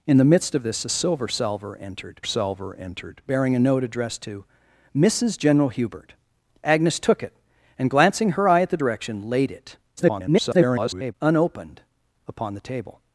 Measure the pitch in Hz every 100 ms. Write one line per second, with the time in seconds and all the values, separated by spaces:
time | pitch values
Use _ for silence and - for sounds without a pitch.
0 | - 135 135 175 - 143 117 107 117 -
1 | 175 160 113 - 113 104 101 101 98 92
2 | - - - 117 98 98 95 - 92 90
3 | 82 - - 135 131 127 131 135 127 120
4 | 117 - - 101 - _ _ _ _ 139
5 | 185 - 240 - 147 147 139 110 117 -
6 | _ _ _ _ _ _ 147 160 165 -
7 | - 220 101 _ _ _ _ - 127 135
8 | 180 - 220 170 202 175 185 170 131 110
9 | - 104 107 123 139 - - - _ -
10 | 175 95 92 165 - - 127 123 117 123
11 | 127 - 151 160 165 - 82 - _ _
12 | _ _ - - 110 101 - 127 107 -
13 | _